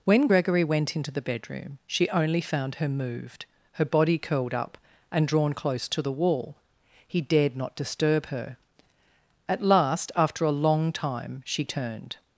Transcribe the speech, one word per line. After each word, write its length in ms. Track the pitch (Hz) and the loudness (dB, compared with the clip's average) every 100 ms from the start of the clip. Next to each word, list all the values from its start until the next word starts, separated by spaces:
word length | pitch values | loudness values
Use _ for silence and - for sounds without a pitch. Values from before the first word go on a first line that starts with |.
When 240 | - 220 | 6 4
Gregory 380 | 285 190 175 175 | 6 4 4 2
went 320 | 160 151 151 | 2 0 0
into 160 | 156 143 | -4 -4
the 100 | 139 | -6
bedroom 580 | 127 117 - 135 - 139 _ | -4 -6 -8 -12 -12 -16 _
she 220 | - 175 | -2 0
only 320 | 175 160 170 | 2 2 0
found 340 | - 147 135 | -2 -4 -4
her 140 | - 147 | -4 -2
moved, 560 | 139 127 120 120 - - _ _ | -2 -4 -6 -12 -16 -20 _ _
her 120 | - | -4
body 320 | 151 156 160 165 | 2 4 4 2
curled 380 | - 143 123 | 0 -2 0
up, 220 | 123 - - _ _ _ | -4 -6 -10 _ _ _
and 160 | 156 151 | 0 2
drawn 260 | 156 147 | 2 2
close 360 | 143 151 127 - | 0 -2 -2 -4
to 120 | - | -4
the 120 | 139 | -4
wall. 440 | 135 180 139 - - _ _ _ _ _ | 0 0 0 -4 -14 _ _ _ _ _
He 140 | 175 | -4
dared 360 | 139 156 143 131 | 2 4 4 0
not 180 | 131 | -8
disturb 520 | - 139 - 151 156 - | -6 -8 -2 2 2 -2
her. 300 | 131 113 123 _ _ _ _ _ _ _ _ - | -8 -8 -14 _ _ _ _ _ _ _ _ -4
At 140 | 185 | -2
last, 480 | 196 190 139 165 - | 4 4 4 -2 -2
after 300 | - 156 - | 0 0 2
a 60 | 160 | 0
long 420 | 143 156 156 160 | 2 2 2 0
time, 500 | - 147 120 123 127 | -2 -4 -6 -8 -12
she 200 | - - | -8 -6
turned. 520 | 143 - 120 110 - - _ | -4 -4 -4 -8 -12 -18 _